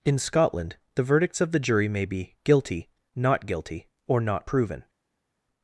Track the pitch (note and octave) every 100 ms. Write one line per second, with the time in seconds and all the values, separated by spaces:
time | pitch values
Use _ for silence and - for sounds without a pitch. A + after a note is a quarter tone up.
0 | - C#3 - D#3+ E3 F2 E2 - _ -
1 | B2+ D3+ F3 - E3+ D#3+ B2 G#2+ G#2 G#2
2 | G2 F#2+ F2+ _ - C#3+ - F2 - _
3 | _ - C3 C3+ G2+ E2+ - D#2+ - _
4 | - B2 A2 G2 - C3+ G#2 C#2 - _
5 | _ _ _ _ _ _